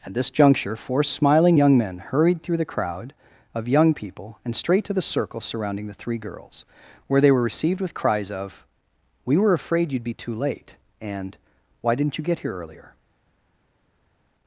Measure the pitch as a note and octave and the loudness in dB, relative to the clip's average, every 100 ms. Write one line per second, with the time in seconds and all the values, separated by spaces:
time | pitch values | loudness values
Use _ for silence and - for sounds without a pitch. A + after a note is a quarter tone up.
0 | - G2 B2+ - C#3+ C3+ G2+ A2+ - C3 | -6 -4 -2 4 6 6 0 -8 -4 -2
1 | D3 - C#3+ D#3 F3 E3 C#3+ C3 G#2 F2+ | -2 0 4 6 6 6 6 4 2 -6
2 | - C3+ E3 F3 - E3 D#3 - F2+ F2 | -4 2 2 0 -4 -4 -4 -4 -6 -6
3 | B2 _ _ _ _ A#2+ A#2 C#3 D#3+ D3+ | -12 _ _ _ _ -8 2 4 4 2
4 | G2 - G2+ A2+ B2 A2+ - F#3+ - F#3+ | -6 -12 -16 -12 -6 -4 0 0 0 -4
5 | - C3+ G#2+ A#2 - A#2 G#2 G2 G#2 G2+ | -2 -4 -4 -8 -8 -6 -4 -6 -8 -10
6 | - A#2 G#2+ D#2+ - - - _ - - | -6 -6 -6 -12 -16 -20 -20 _ -20 -20
7 | _ C#3 C#3 C3 A#2+ - D#3+ F#3 F#3 - | _ 4 6 6 2 0 0 -2 -4 -2
8 | B2 G#2+ G#2 F#2+ G2 - _ _ _ _ | 0 0 -4 -8 -10 -12 _ _ _ _
9 | _ _ - D#3 G#3+ E3+ - E3+ E3+ C3 | _ _ 0 2 2 0 0 -2 0 -2
10 | A#2 A2+ - A2 C#3 F#2 - - _ _ | -4 -8 -8 -4 -4 -6 -12 -20 _ _
11 | G#2+ G2+ F#2+ - _ _ _ _ A#2+ B2 | -10 -8 -8 -12 _ _ _ _ -2 0
12 | D3 - D#3 E3+ B2 F#2 D#2+ - - _ | 0 -2 -4 -4 -4 -8 -12 -14 -20 _
13 | _ _ _ _ _ _ _ _ _ _ | _ _ _ _ _ _ _ _ _ _
14 | _ _ _ _ | _ _ _ _